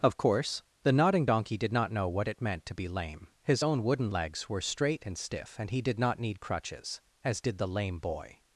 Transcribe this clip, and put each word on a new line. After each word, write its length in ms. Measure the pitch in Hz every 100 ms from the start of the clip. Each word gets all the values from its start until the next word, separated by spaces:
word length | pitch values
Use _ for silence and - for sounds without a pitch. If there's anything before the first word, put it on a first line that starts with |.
Of 140 | 135 -
course 460 | 131 104 147 - _ _
the 80 | 143
Nodding 360 | 135 170 190
Donkey 320 | 127 110 107 107
did 160 | 110
not 180 | 120 110
know 160 | 110 92
what 220 | 92 104
it 100 | 104
meant 260 | 117 87 -
to 60 |
be 140 | 92 90
lame. 400 | 92 82 76 - _
His 220 | - 131
own 200 | 147 139
wooden 280 | 110 135 113
legs 360 | 95 80 78 -
were 140 | 101
straight 460 | - - 143 160 104
and 100 | 87
stiff, 380 | - - - -
and 120 | 107
he 100 | 127
did 180 | 123 110
not 200 | 123 120
need 200 | 117 98
crutches, 640 | - 87 - 71 - - _ _
as 160 | 135 110
did 160 | 127 95
the 100 | 95
lame 300 | 98 98 87
boy. 420 | 87 76 60 - _